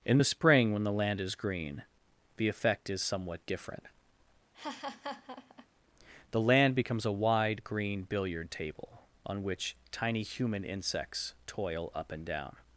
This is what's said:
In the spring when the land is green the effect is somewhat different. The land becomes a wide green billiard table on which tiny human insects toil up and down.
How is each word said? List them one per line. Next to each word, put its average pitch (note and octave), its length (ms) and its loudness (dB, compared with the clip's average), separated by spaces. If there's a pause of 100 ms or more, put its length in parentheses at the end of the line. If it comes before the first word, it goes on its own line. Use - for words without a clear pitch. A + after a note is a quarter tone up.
In A#2+ 140 4
the C#3 100 8
spring C3 480 6
when G#2 120 0
the G#2 80 0
land G#2 260 0
is F#2+ 160 -4
green E2 480 -4 (540)
the A2 100 2
effect G#2 420 0
is F#2+ 120 -4
somewhat F#2 460 -4
different. - 420 -8 (2500)
The A2+ 100 2
land C3 340 6
becomes A#2 320 0
a G#2+ 40 2
wide A2 540 2
green G2+ 420 -2
billiard F2+ 440 -2
table - 500 -8 (240)
on G2 180 -6
which F#2+ 320 -4 (160)
tiny A#2 300 -2
human G#2+ 420 -4
insects - 680 -6 (140)
toil E2+ 480 -4
up D#2+ 160 -8
and D#2+ 120 -8
down. D2+ 340 -6 (200)